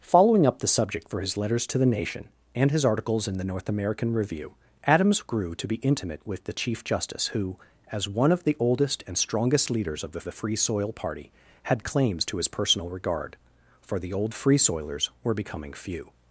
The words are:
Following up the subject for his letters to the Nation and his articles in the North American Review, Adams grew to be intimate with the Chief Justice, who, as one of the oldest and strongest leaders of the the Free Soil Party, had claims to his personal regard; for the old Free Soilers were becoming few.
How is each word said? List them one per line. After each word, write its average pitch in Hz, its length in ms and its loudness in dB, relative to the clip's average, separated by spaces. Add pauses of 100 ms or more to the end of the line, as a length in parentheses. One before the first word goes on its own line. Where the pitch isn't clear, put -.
Following 190 460 6
up 123 120 2
the - 80 -2
subject 104 400 0
for 101 140 -4
his 92 160 -4
letters 104 300 0
to - 100 -4
the 131 80 4
Nation 101 440 0 (260)
and 139 160 4
his 151 120 2
articles 110 440 0
in 95 100 -4
the 92 80 -4
North 92 240 -4
American 107 440 -2
Review, 101 420 -4 (280)
Adams 185 380 4
grew 90 340 -4
to - 120 -8
be 110 80 -2
intimate 101 500 -2
with 98 200 -8
the - 80 -6
Chief - 300 -4
Justice, - 440 -4
who, 95 300 -4 (340)
as 101 180 -4
one 120 220 2
of 175 120 2
the 151 160 0
oldest 123 480 0
and 92 100 -6
strongest 123 520 0
leaders 95 340 -2
of 76 80 -10
the 85 120 -8
the - 100 -6
Free 110 260 -4
Soil 104 340 -2
Party, 76 400 -8 (320)
had 117 200 0
claims 113 420 0
to 98 120 -4
his 85 120 -2
personal 98 400 -2
regard; 85 480 -4 (420)
for - 180 -4
the 90 160 -4
old 107 200 -2
Free 139 240 4
Soilers 76 520 0 (140)
were 117 100 0
becoming 80 380 -6
few. 80 400 -10 (180)